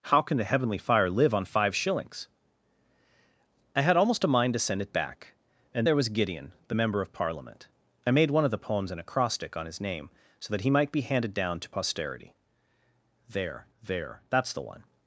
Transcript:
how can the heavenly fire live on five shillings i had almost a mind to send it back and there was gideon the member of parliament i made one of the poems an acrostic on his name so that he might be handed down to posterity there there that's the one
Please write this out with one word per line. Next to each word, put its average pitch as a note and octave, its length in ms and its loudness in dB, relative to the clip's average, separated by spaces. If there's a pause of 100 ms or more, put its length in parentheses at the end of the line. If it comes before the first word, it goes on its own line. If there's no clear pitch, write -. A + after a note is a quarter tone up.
how D3 160 4
can D3+ 160 0
the A2+ 60 2
heavenly A#2 360 0
fire G#2+ 300 4
live A#2 240 4
on G2 120 0
five G#2 300 0
shillings - 520 -4 (1500)
i C#3 60 4
had E3 140 4
almost G#3 280 4
a F3 60 4
mind B2 240 4
to A#2 60 -2
send G2+ 220 -2
it G2 120 -6
back - 420 -4 (380)
and A#2 140 2
there D#3 120 4
was C3+ 120 2
gideon F#2 460 -2 (160)
the A2+ 60 -4
member A2 280 2
of F2+ 100 -6
parliament D2 560 -6 (380)
i B2 60 2
made D3 200 4
one D3+ 140 2
of A#2 60 2
the G#2 60 -2
poems G2 340 -4
an E2+ 80 -8
acrostic A2 580 -4
on D#2+ 80 -6
his E2 160 -10
name F2 280 -6 (300)
so - 140 -8
that G2 80 -2
he B2+ 80 0
might C#3+ 220 2
be D3+ 100 -2
handed A#2 320 -2
down F2+ 280 -2
to - 80 -14
posterity - 640 -6 (960)
there E2+ 380 -6 (160)
there D#2+ 500 -6
that's B2+ 220 0
the - 100 -8
one G1+ 260 -16 (200)